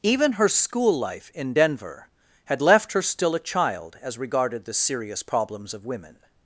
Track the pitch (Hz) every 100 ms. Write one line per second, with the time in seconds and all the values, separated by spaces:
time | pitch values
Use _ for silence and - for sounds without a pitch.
0 | 208 262 294 202 208 - - 247 240 156
1 | 101 92 - - 131 127 156 127 92 69
2 | - _ _ _ - 135 147 208 - 196
3 | 185 - 175 160 - 185 151 90 82 -
4 | 131 113 127 135 127 117 98 107 - 131
5 | 107 101 - 120 104 104 101 107 110 120
6 | 78 - _ _